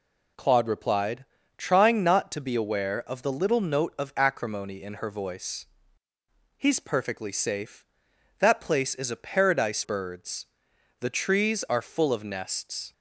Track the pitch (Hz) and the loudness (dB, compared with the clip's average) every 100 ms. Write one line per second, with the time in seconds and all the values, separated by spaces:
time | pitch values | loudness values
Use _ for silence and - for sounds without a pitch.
0 | _ _ _ - - 123 113 107 - 101 | _ _ _ -4 4 4 4 -2 0 0
1 | 101 127 - _ _ - - 185 220 226 | 0 -6 -14 _ _ -14 2 6 6 4
2 | 175 190 - 160 131 117 104 104 98 107 | 4 4 2 -8 -2 -2 0 0 0 -2
3 | - 131 139 135 196 233 185 143 160 - | -4 -4 -4 -2 2 2 2 0 0 -4
4 | 139 - 135 - 113 104 98 95 98 104 | -6 2 2 2 -6 -6 -8 -10 -12 -8
5 | 110 101 95 92 - - - _ _ _ | -6 -4 -6 -6 -10 -12 -14 _ _ _
6 | _ _ _ _ _ _ 277 269 - 139 | _ _ _ _ _ _ 0 0 -2 -2
7 | 123 117 107 - - 101 110 - _ _ | -2 -8 -8 -4 -2 -4 -6 -14 _ _
8 | _ _ _ _ 208 226 - 151 131 - | _ _ _ _ 2 2 0 0 0 -6
9 | 127 117 - - 190 147 110 104 - 101 | -6 -8 -2 2 4 4 0 -2 -4 -4
10 | 92 90 - - - _ _ _ _ _ | -4 -10 -12 -12 -14 _ _ _ _ _
11 | 123 - - 196 214 220 - 120 - - | -4 -4 2 2 2 -2 0 -2 -2 0
12 | 151 113 107 98 92 - - - - _ | 2 2 -2 -6 -6 -8 -8 -12 -12 _